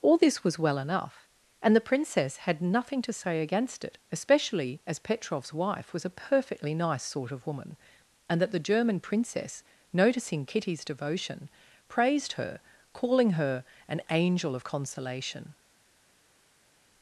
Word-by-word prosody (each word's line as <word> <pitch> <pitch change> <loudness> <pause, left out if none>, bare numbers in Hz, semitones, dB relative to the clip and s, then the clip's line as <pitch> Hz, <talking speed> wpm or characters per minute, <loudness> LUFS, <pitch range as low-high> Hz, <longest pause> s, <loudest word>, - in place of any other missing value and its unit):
All 325 - +9
this 325 -6 +5
was 180 -5 +1
well 155 -4 +2
enough, 170 +8 -4 0.3
and 225 -1 +7
the 225 0 +5
princess 260 - +1
had 175 -3 -1
nothing 240 +8 0
to 235 - -4
say 170 -6 -2
against 200 +11 -1
it, - - -10
especially 190 - +2
as 160 - -3
Petrov's 160 - -4
wife 185 +6 -3
was 175 0 -5
a 185 - -6
perfectly 265 - 0
nice 160 -5 0
sort 140 -3 -5
of 135 -3 -9
woman, 145 -5 -8 0.5
and 170 +1 +1
that 185 - +3
the 180 - 0
German 210 +4 +3
princess, 220 +7 -3 0.3
noticing 190 - +3
Kitty's 190 -9 -3
devotion, 150 +3 -5 0.4
praised 265 +4 +2
her, - - -6 0.3
calling 250 -3 +4
her 135 -7 0 0.2
an 155 +4 -4
angel 170 -2 +2
of 125 - -9
consolation. 140 +2 -6
175 Hz, 145 wpm, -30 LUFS, 150-225 Hz, 0.5 s, All